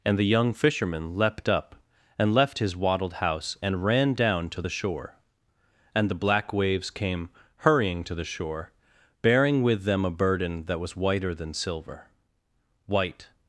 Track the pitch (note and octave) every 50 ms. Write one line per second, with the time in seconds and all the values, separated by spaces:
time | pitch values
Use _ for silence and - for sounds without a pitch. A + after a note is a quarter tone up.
0 | _ G#2+ G2+ G2 G#2 G2+ A2 A2+ A#2+ B2 A#2 - - D3+ C#3+ - G#2+ F2+ E2 D#2+
1 | D#2+ E2 F2 G2 G#2+ G#2+ - - _ - G2 D#2+ - _ - - _ _ _ _
2 | _ _ _ - G#2+ G#2+ G#2+ B2+ C#3 C3+ - - A2+ G2 F2 F2+ F#2+ F#2 F#2+ F#2
3 | F#2+ F2+ F2+ - F#2 E2+ D#2+ D#2+ - - - _ - G2 F#2+ F2+ F2+ G#2 A#2 C3
4 | C#3 C#3 B2+ A#2 A#2 A2 F#2+ E2+ E2+ E2+ - - F2+ F2+ - - - G2+ E2+ D2
5 | - - - _ _ _ _ _ _ _ _ _ _ _ _ _ _ _ _ A2
6 | G#2+ G2 F#2 E2 G2+ G2+ G2+ G#2 - - - G2+ G2 F#2+ F#2+ F#2 F2 - _ -
7 | G#2 F#2+ F2+ F2 E2+ F2 _ - - _ _ _ - D#3+ D#3 C#3 A2 F#2 F2 E2+
8 | E2+ - F2+ E2 E2 - - - F2+ D#2 D#2 D#2 D#2+ - _ _ _ _ _ _
9 | _ _ _ _ - A2+ A#2+ C3 C#3 C#3+ C#3+ C3+ A#2+ A#2+ A#2 G2+ F#2+ G#2 G2 F#2+
10 | G2 F#2 E2+ E2 G2 F#2+ F#2+ F2+ F#2 E2+ E2+ E2 D#2+ E2+ F2+ E2 F2 D#2+ - F#2
11 | F#2 F#2+ G2 G2 F#2 F#2 E2+ D#2 E2 D#2+ D2+ - - F#2+ E2+ D#2+ D#2 C#2 C2 -
12 | - _ _ _ _ _ _ _ _ _ _ _ _ _ _ _ _ - G2 G2
13 | F#2+ F2 - - - - _ _ _